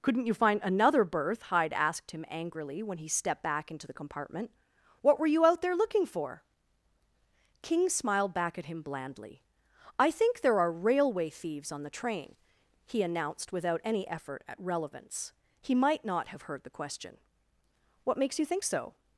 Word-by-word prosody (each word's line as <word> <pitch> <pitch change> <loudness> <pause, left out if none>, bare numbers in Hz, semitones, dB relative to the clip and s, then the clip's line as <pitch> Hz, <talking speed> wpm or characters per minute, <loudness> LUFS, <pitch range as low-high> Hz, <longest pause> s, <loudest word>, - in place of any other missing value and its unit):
"Couldn't 260 -2 +1
you 225 - +2
find 215 -1 +4
another 215 +9 +6
berth?" 180 +4 -2
Hyde 170 -4 +2
asked 155 +1 0
him 160 -1 -10
angrily 160 0 -7
when 200 -5 -6
he 155 -1 -12
stepped 155 - 0
back 150 +1 -2
into 160 -2 -11
the - - -13
compartment. 150 - -9 0.5
"What 290 -1 +6
were 320 - +3
you 320 +2 +6
out 335 +1 +7
there 360 0 +1
looking 430 -2 +2
for?" - - -7 1.2
King 340 +2 +2
smiled 205 - +1
back 175 -1 -2
at 180 - -8
him 165 -1 -9
blandly. 135 -2 -10 0.6
"I - - +7
think 460 +8 +2
there 245 -8 +5
are 170 -1 +4
railway 220 - +2
thieves 155 -1 -8
on 145 -1 -8
the 145 - -10
train," 235 -2 -5 0.5
he 225 -5 0
announced 170 -4 -4
without 175 -2 -1
any 220 -4 -1
effort 155 -5 -9
at - - -12
relevance. 170 -5 -5 0.3
He 260 - 0
might 280 +5 +4
not - - -2
have - - -14
heard - - -9
the - - -18
question. - - -9 0.8
"What - - 0
makes 270 +2 0
you 310 - +3
think 360 +7 -2
so?" - - -2
190 Hz, 180 wpm, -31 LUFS, 160-270 Hz, 1.2 s, out